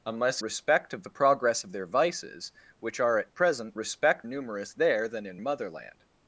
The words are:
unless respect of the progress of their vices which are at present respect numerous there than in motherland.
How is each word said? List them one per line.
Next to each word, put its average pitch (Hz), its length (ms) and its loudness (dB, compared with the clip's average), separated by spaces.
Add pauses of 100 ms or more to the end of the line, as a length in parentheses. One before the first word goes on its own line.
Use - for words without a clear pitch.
unless 117 360 0
respect - 540 0
of 107 100 -10
the 104 80 -14
progress 131 520 4
of 95 100 -14
their 95 140 -6
vices 120 640 -2 (280)
which 113 200 -6
are 120 200 4
at - 160 -4
present 120 420 0
respect 117 540 0
numerous 117 500 -8
there 123 340 2
than 107 180 -8
in 92 140 -12
motherland. 98 640 -8 (240)